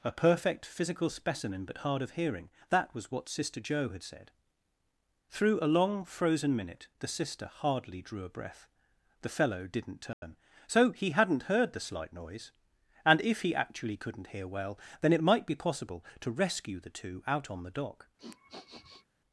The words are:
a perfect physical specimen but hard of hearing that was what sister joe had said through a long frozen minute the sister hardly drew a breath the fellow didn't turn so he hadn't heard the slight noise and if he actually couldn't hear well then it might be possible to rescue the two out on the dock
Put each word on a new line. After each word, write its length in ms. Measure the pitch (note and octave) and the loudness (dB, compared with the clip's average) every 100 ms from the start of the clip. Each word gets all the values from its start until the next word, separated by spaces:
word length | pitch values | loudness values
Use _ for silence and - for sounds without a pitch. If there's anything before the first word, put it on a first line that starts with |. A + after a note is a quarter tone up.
a 80 | A#2+ | -6
perfect 540 | - E3 F3 F#3+ - | 4 4 6 2 -2
physical 460 | - - F3 E3+ E3 | -10 -4 -4 0 -2
specimen 520 | - - C#3+ A#2 F#2+ | 0 -4 -2 -4 -6
but 140 | F#2+ - | -8 -6
hard 220 | C#3+ C#3 | -2 -2
of 100 | B2+ | -2
hearing 380 | - E3 F#2 - _ - | -2 -2 -2 -10 _ 0
that 240 | F3+ - | 2 2
was 180 | A#2+ - | -8 -6
what 180 | B2+ - | -6 -4
sister 300 | - C#3+ - | -4 -4 -6
joe 300 | A2 D3 B2+ | -4 -2 -2
had 120 | F#2 | -4
said 300 | - D#2+ - _ _ _ _ _ _ _ _ _ _ | -12 -16 -18 _ _ _ _ _ _ _ _ _ _
through 300 | - G#3 G#3+ | 2 2 4
a 120 | D#3 | 4
long 320 | E3 F#3+ G3+ | 4 4 0
frozen 500 | F3+ - E3+ D#3+ C#3+ | -6 0 2 4 4
minute 320 | B2 F2+ - - _ | 2 -2 -10 -18 _
the 80 | - | -8
sister 380 | - D#3 - | -4 -6 -6
hardly 560 | G2+ - D3 C3 A2+ F#2 | -12 -2 0 0 -2 -10
drew 240 | F#2 G#2+ | -8 -8
a 40 | F2+ | -8
breath 380 | A#2+ G#2 - - _ _ _ _ _ | -8 -10 -14 -20 _ _ _ _ _
the 80 | - | -8
fellow 380 | - C#3+ F#2 F#2 | 2 2 2 -4
didn't 340 | A2+ - - | -4 -4 -10
turn 360 | - - E2 - _ - - | -10 -10 -12 -16 _ -20 2
so 240 | A3+ B3 | 6 6
he 200 | - F#3+ | 4 0
hadn't 320 | D3 G#3 C#3 | 4 4 2
heard 300 | - G#3 A#3+ | 2 2 2
the 60 | - | -2
slight 340 | - E2 D#2+ | -6 -6 -6
noise 380 | F2 E2 G2+ - _ _ _ _ _ | -10 -10 -12 -14 _ _ _ _ _
and 160 | D#3+ D#3+ | 6 6
if 220 | A3 A3+ | 6 0
he 100 | F3+ | 0
actually 440 | C#3 B2 - A2+ G#2 | 0 -2 -4 -6 -4
couldn't 300 | A2 G#2+ F#2 | -6 -8 -10
hear 200 | G2+ F#2 | -8 -6
well 320 | G2 G2 G2+ - - | -4 -4 -8 -14 2
then 120 | D#3 | 4
it 100 | E3 | 6
might 220 | D#3+ A3+ | 6 4
be 100 | - | 2
possible 480 | D3+ F3 D3 B2 F2 - - | -2 -2 -2 -6 -10 -12 -6
to 100 | B2+ | -6
rescue 480 | A#2+ F#3 - - F#2 | 0 0 0 -6 -8
the 100 | E2+ | -8
two 340 | - F#2+ F#2 - | -12 -10 -6 -2
out 240 | C#3+ C3+ | -2 -2
on 120 | F#2+ | -8
the 80 | F2 | -6
dock 360 | C3+ C3 - - _ - - _ - - - - - _ _ _ | -6 -6 -10 -20 _ -18 -18 _ -18 -18 -20 -20 -20 _ _ _